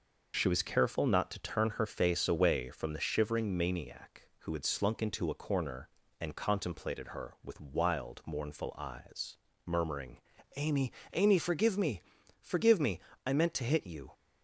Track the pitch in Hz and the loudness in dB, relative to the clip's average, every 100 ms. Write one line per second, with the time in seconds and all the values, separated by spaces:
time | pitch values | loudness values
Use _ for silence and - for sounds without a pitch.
0 | _ _ _ - 95 90 - - 123 - | _ _ _ 0 0 0 0 2 2 2
1 | 143 95 - - - - 110 - 107 - | 4 2 2 -8 -4 0 0 0 -4 2
2 | 90 85 - 85 87 71 62 - 80 76 | 2 2 0 4 4 4 -2 -6 -4 -4
3 | - - 110 113 110 90 87 90 69 - | -2 0 2 0 0 0 0 0 -4 -12
4 | - - - _ - 78 - - 101 113 | -18 -20 -20 _ -6 -4 -2 0 0 0
5 | 107 - 85 - - 98 76 64 67 _ | -4 0 -2 -2 0 0 0 -6 -12 _
6 | _ _ 80 - - 104 90 82 78 71 | _ _ -6 -2 0 0 0 -4 -4 -4
7 | 65 69 62 - - - 73 73 87 78 | -6 -8 -8 -10 -12 -10 -4 0 2 2
8 | 60 57 - 73 73 - 76 - 71 62 | -4 -10 -6 -4 -4 -6 -8 -6 -10 -10
9 | - - - - _ _ - 85 82 71 | -14 -12 -12 -14 _ _ -2 0 0 -2
10 | 64 60 _ - - - 151 143 131 - | -6 -14 _ -20 -12 -4 0 0 0 -4
11 | - - 208 185 - 160 220 196 170 98 | -8 0 4 4 2 2 2 2 -2 -2
12 | _ _ - _ - 175 226 196 131 87 | _ _ -20 _ -4 4 6 6 4 -2
13 | - - - 139 170 - 117 156 90 78 | -10 -8 0 2 2 0 0 0 0 -10
14 | 69 - _ _ | -10 -16 _ _